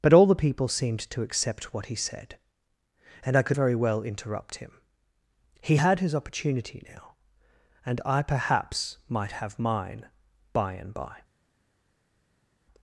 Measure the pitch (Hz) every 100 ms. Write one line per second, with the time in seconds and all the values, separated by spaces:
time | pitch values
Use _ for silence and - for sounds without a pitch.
0 | 151 165 196 196 151 131 131 - 123 110
1 | - - 113 - 127 110 - 107 98 113
2 | - - - - _ _ _ _ _ _
3 | - - - 131 127 143 135 117 117 110
4 | 107 101 110 104 - - - _ _ _
5 | _ _ _ _ _ _ - 151 175 190
6 | 190 147 - - 147 131 - - - -
7 | - _ _ _ _ _ _ _ - 123
8 | - 135 143 139 - 120 - - - -
9 | _ 117 98 - 107 - 117 110 92 113
10 | - _ _ _ _ 120 98 92 101 104
11 | 65 - _ _ _ _ _ _ _ _
12 | _ _ _ _ _ _ _ _